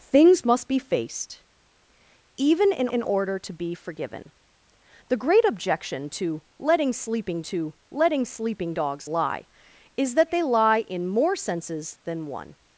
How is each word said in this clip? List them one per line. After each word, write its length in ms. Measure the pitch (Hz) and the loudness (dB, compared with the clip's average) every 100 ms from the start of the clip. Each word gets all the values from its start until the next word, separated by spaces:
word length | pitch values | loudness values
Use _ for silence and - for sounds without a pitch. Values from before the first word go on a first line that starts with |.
Things 420 | _ 277 330 370 | _ 8 8 8
must 240 | 240 247 - | 4 0 0
be 120 | 269 | -4
faced, 600 | - 143 117 - - - _ _ _ _ _ _ _ _ _ | 0 -4 -2 -10 -14 -16 _ _ _ _ _ _ _ _ _
even 380 | - 277 320 403 | -2 2 4 4
in 160 | - 247 | 2 -2
in 160 | 240 | -2
order 360 | 226 196 196 190 | 0 -2 -2 -6
to 140 | - | -8
be 220 | 170 170 | -8 -8
forgiven; 560 | 170 - 156 127 - - _ _ _ _ _ _ - _ | -6 -10 -10 -10 -10 -16 _ _ _ _ _ _ -20 _
the 80 | 247 | -2
great 280 | 262 415 | 4 4
objection 640 | 440 190 190 165 - 139 143 | 4 0 -2 -2 -4 -8 -8
to 300 | - 175 156 _ _ | -6 -4 -6 _ _
"letting 340 | 269 330 277 | 0 2 0
sleeping 480 | - - 226 214 170 | -4 -6 -6 -4 -6
to 300 | 160 180 156 - _ | -6 -6 -6 -10 _
letting 340 | 277 330 285 247 | -2 0 0 -4
sleeping 480 | - 226 220 170 | -4 -6 -4 -6
dogs 340 | 165 147 143 147 | -4 -4 -6 -4
lie" 400 | 165 147 - - _ _ _ _ - | -2 -2 -4 -12 _ _ _ _ -4
is 200 | 269 247 | 0 2
that 160 | 330 | 2
they 100 | 339 | 0
lie 380 | 320 226 220 220 - | 2 2 4 2 0
in 200 | 180 180 | -4 -2
more 280 | 208 320 392 | 0 0 0
senses 640 | - 170 - 160 160 - - | -4 -6 -6 -8 -8 -12 -8
than 200 | 165 151 | -8 -8
one. 300 | 120 71 147 _ | -10 -12 -20 _